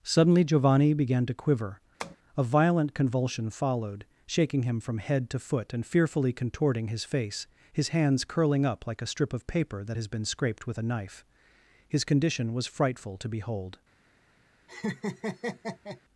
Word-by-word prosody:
Suddenly 175 +1 +7
Giovanni 145 -1 +6
began 130 -4 +2
to 130 - -2
quiver. 115 -6 -1 0.6
A 140 - +2
violent 150 +3 +4
convulsion 125 -4 0
followed, 110 -4 -3 0.2
shaking 145 -6 +1
him 120 -2 -1
from 115 0 -5
head 125 +3 -1
to 130 - -4
foot 120 -3 -4
and 115 -2 -4
fearfully 155 -6 +2
contorting 120 -1 -1
his 110 -2 -4
face, 115 -8 -3 0.3
his 145 -3 0
hands 145 -5 +3
curling 145 -4 +2
up 125 -7 -3
like 115 0 -7
a - - -5
strip 145 +5 -2
of 125 -4 -6
paper 145 - -3
that 115 +2 -6
has 115 -2 -5
been 110 0 -6
scraped 115 -2 -2
with 120 -2 -6
a 110 - -4
knife. 115 -5 -5 0.6
His 145 -4 +1
condition 140 -6 +2
was 125 -1 -2
frightful 125 -9 -2
to 95 - -8
behold. 105 -4 -7
125 Hz, 155 wpm, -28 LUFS, 115-145 Hz, 0.6 s, Suddenly